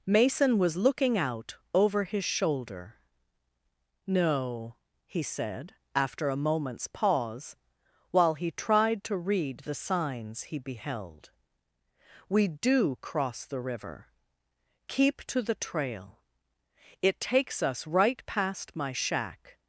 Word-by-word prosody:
Mason 245 +4 +5
was 175 -4 +3
looking 255 +4 +3
out 125 - -3 0.2
over 205 +2 +4
his 195 0 -2
shoulder. 115 - -2 1.1
"No," 130 -11 0 0.3
he - - -3
said - - -5 0.2
after 140 +2 0
a 135 - -1
moment's 145 -3 -1
pause, 135 - -1 0.5
while 175 -3 +5
he 170 +2 -3
tried 215 +3 +3
to 210 - -2
read 175 -7 -1
the 145 - -6
signs 130 - -3
he 155 - -6
beheld. 110 - -8 1.0
"We 205 +1 +4
do 200 - +2
cross 135 -6 -3
the 135 - -6
river. 125 -2 -7 0.8
Keep 275 +1 +2
to 255 - 0
the 225 0 -1
trail. 120 - -5 0.8
It 190 0 +3
takes 260 +1 +1
us 130 +2 -1
right 195 +10 +3
past 195 -4 -3
my 140 -4 -3
shack." 130 - -3
160 Hz, 120 wpm, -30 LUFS, 130-205 Hz, 1.1 s, Mason